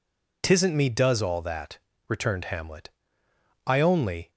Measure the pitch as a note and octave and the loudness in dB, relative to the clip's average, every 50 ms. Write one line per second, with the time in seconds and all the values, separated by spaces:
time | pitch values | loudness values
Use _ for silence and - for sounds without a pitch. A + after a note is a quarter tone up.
0 | _ _ _ _ _ _ _ _ - - F#3 F3+ F#3 F#3 D3+ D3 C#3+ C3 A2 A#2 | _ _ _ _ _ _ _ _ 2 2 4 4 4 0 2 2 0 2 2 2
1 | B2+ C3 B2+ G#2+ G#2+ F2+ F2 E2+ E2 E2+ E2 D#2 D2 - - - _ _ _ _ | 2 2 2 0 0 -2 -2 -4 -4 -6 -6 -6 -8 -12 -16 -20 _ _ _ _
2 | _ _ A#2 - - A#2+ G2+ F#2 - - F#2+ E2 D#2+ D#2+ D2+ D#2 _ - _ _ | _ _ -4 -2 0 -2 -2 -2 -4 -6 -8 -8 -8 -10 -14 -16 _ -20 _ _
3 | _ _ _ _ _ _ _ _ _ _ _ _ _ - C3 C#3 D3+ F3 F#3 E3+ | _ _ _ _ _ _ _ _ _ _ _ _ _ 0 2 4 4 4 2 2
4 | B2+ G2 F2 E2+ E2+ _ _ | 0 -2 -4 -6 -10 _ _